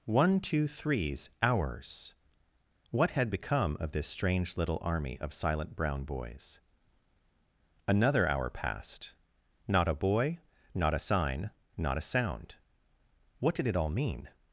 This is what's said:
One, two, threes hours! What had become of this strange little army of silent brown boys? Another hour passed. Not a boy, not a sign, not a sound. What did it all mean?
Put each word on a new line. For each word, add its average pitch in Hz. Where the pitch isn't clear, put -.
One, 165
two, 151
threes 92
hours! 87
What 143
had 123
become 98
of 80
this 76
strange 92
little 82
army 73
of 76
silent 78
brown 71
boys? 64
Another 107
hour 69
passed. -
Not 92
a 85
boy, 113
not 78
a 76
sign, 80
not 71
a 78
sound. 95
What -
did 135
it 101
all 80
mean? 87